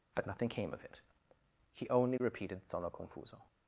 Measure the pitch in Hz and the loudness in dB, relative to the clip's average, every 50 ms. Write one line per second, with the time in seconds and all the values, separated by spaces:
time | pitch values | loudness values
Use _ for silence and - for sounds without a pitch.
0 | _ _ _ 127 - 101 98 - 120 117 - - 101 78 58 - - - - - | _ _ _ -2 -2 -2 0 0 0 0 2 0 -2 -2 -4 -6 -10 -14 -18 -18
1 | - _ _ _ _ _ - _ _ _ _ _ _ _ _ - 123 - 123 123 | -20 _ _ _ _ _ -20 _ _ _ _ _ _ _ _ -8 0 4 6 6
2 | 127 123 127 127 123 113 - - 101 90 95 95 - - - 87 87 87 - - | 6 6 4 4 2 2 2 0 -4 -4 -4 -8 -6 -4 -2 -2 0 -2 -4 -6
3 | 95 87 - - - - - - - _ _ _ _ | -10 -10 -10 -12 -12 -12 -14 -16 -20 _ _ _ _